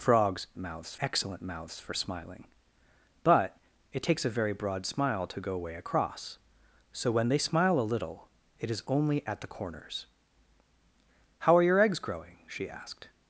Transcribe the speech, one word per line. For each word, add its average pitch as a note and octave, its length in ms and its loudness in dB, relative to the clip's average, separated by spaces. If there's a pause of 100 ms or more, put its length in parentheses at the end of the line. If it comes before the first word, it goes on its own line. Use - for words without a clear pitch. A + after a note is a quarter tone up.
Frogs G#2 540 4
mouths E2+ 440 -10
excellent - 400 -4
mouths E2+ 400 -10
for - 140 -10
smiling, F2+ 500 -8 (760)
but B2+ 340 4 (340)
it C3+ 120 -4
takes E3 200 0
a C3 60 0
very G#2+ 240 0
broad F#2+ 320 -4
smile A2+ 420 -2
to - 140 -10
go F#2+ 160 -4
way E2+ 180 -6
across, - 640 -4 (560)
so - 180 0
when A#2 180 2
they C#3+ 100 2
smile E3+ 400 2
a A2 120 0
little F#2 380 -4 (300)
it A2+ 120 -6
is G#2+ 160 -4
only D3 400 0
at G#2 140 -6
the - 60 -10
corners. - 580 -10 (1300)
"How E3+ 180 8
are F3 60 8
your F#3 180 6
eggs G#3 180 4
growing?" E2+ 480 -10
she - 220 -8
asked. - 400 -16 (200)